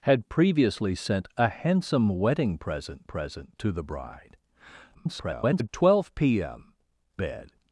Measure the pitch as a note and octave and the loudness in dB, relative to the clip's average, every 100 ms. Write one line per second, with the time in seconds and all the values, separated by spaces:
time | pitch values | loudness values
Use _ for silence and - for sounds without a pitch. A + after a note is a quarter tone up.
0 | - C3+ - - F#3 D3+ A#2 - G2+ F2+ | 4 2 2 2 4 4 2 2 -2 -2
1 | - G2 - - A#2 - E3 F#3 - C#3+ | -2 -2 -2 0 0 0 0 0 2 2
2 | G#2+ F2+ G#2 C#3+ B2 D#2+ - D2 - E2 | 2 2 0 2 -2 -4 -6 -6 -8 -16
3 | - E2+ D2+ - D2 - G#2+ E2+ D2 C#2+ | -10 -8 -8 -10 -16 -6 -4 -4 -8 -10
4 | B1 G1+ - _ _ _ - - - _ | -12 -18 -20 _ _ _ -20 -20 -20 _
5 | D#3+ - E2+ B1+ A#2+ F#3 A2 - F3 G#3 | -10 -8 -8 0 2 2 0 2 4 4
6 | F3 - C#3+ A2 D2+ A#1 - _ _ _ | 0 0 2 2 -2 -10 -20 _ _ _
7 | _ - E2 A2 - _ _ | _ -8 -6 -6 -16 _ _